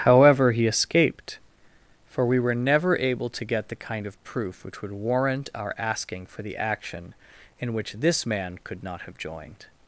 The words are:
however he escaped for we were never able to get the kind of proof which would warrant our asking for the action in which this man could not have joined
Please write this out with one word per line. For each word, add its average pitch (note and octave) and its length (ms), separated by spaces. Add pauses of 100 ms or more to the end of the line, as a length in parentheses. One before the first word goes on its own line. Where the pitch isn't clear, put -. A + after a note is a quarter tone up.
however C3 480
he A2+ 140
escaped - 720 (720)
for B2+ 160
we B2+ 140
were A#2+ 160
never D3+ 420
able B2 320
to - 160
get A2 240
the A2+ 60
kind G#2+ 320
of - 160
proof G2+ 400
which - 180
would G2+ 100
warrant B2+ 640
our G#2 240
asking G#2+ 480
for - 160
the G#2 160
action G#2 560 (460)
in B2 120
which A2 220
this C#3 340
man F#2 380
could F#2 180
not F#2 260
have - 100
joined D#2+ 480 (220)